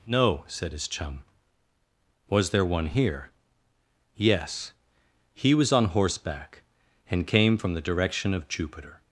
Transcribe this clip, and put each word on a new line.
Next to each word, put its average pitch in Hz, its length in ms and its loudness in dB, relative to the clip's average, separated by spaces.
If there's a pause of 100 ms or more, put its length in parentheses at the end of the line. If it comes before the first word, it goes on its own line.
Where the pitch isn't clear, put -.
"No," 117 420 2
said - 240 -8
his 76 160 -10
chum. 69 360 -8 (1040)
"Was 98 200 2
there 98 160 2
one 85 220 -2
here?" 78 440 -2 (840)
"Yes. - 580 0 (600)
He 135 200 2
was 151 180 2
on 123 140 4
horseback, 85 800 -4 (460)
and 90 180 -2
came 110 300 4
from 98 200 -2
the 82 60 -4
direction 90 540 -2
of 90 140 -6
Jupiter. 78 640 -10